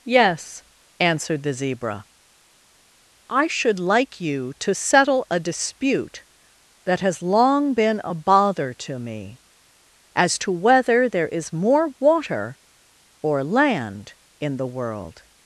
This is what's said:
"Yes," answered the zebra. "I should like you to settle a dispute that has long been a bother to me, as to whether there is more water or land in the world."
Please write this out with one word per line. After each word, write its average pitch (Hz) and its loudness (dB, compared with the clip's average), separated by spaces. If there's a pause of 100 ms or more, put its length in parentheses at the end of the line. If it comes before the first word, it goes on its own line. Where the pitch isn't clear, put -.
"Yes," 226 2 (360)
answered 160 0
the 147 -2
zebra. 123 -6 (1200)
"I 277 2
should 214 -2
like 202 0
you 139 -4
to - -2
settle 277 2
a 175 0
dispute 170 -4 (600)
that 180 0
has 185 -2
long 254 2
been 220 0
a 185 -6
bother 190 2
to - -10
me, 117 -12 (760)
as 240 2
to - -4
whether 240 4
there 175 -2
is - -8
more 262 2
water 262 0 (640)
or 147 0
land 143 -2 (240)
in 143 -4
the 131 -4
world." 113 -8 (200)